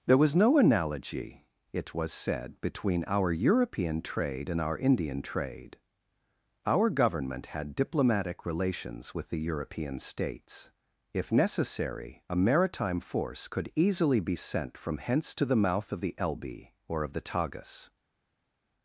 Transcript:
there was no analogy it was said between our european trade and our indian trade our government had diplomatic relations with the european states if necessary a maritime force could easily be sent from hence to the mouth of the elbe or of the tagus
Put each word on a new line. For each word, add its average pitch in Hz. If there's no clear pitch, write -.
there 127
was 143
no 226
analogy 78
it 90
was 82
said 67
between 87
our 98
european 92
trade 73
and 82
our 80
indian 82
trade 64
our 175
government 82
had 73
diplomatic 117
relations 85
with 82
the 82
european 76
states -
if 92
necessary 69
a 87
maritime 110
force 71
could -
easily 160
be 85
sent -
from 78
hence -
to -
the 123
mouth 101
of 92
the 87
elbe 65
or 80
of 73
the 80
tagus -